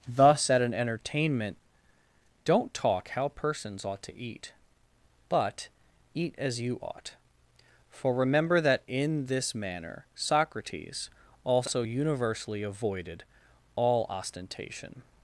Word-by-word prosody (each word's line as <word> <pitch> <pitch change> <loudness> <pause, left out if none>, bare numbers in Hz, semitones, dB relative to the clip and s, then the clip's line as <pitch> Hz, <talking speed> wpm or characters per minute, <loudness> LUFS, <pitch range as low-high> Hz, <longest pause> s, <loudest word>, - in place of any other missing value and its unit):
Thus, 140 +4 +8
at 130 -1 +7
an 120 -1 +1
entertainment, 120 - -1 0.9
don't - - +3
talk 90 - 0
how 135 +3 -1
persons 140 -10 -5
ought 100 0 -5
to - - -13
eat, 120 -2 -11 0.8
but - - 0 0.5
eat 165 0 -3
as 130 -3 -2
you 120 +1 -3
ought. - - -10 0.8
For 130 -2 0
remember 150 +7 +4
that 140 -5 +4
in 140 +2 -1
this 130 -1 0
manner 90 -6 -8
Socrates 155 +1 -1 0.4
also 125 0 +2
universally 115 -4 -2
avoided 95 -4 -5 0.5
all 120 -1 +4
ostentation. 95 -1 -9
125 Hz, 110 wpm, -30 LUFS, 105-140 Hz, 0.9 s, Thus